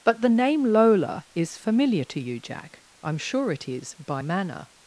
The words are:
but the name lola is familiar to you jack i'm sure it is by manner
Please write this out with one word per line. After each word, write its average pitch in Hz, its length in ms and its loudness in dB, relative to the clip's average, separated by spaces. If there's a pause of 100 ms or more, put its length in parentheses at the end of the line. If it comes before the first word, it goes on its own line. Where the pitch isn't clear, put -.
but 226 200 2
the 247 60 4
name 262 360 4
lola 214 680 4
is 170 240 -4
familiar 226 460 2
to - 140 -8
you 120 200 -6
jack - 460 -14 (200)
i'm 156 140 -4
sure 254 340 -2
it - 160 -6
is 127 280 -10
by 147 260 -6
manner 170 460 -4 (180)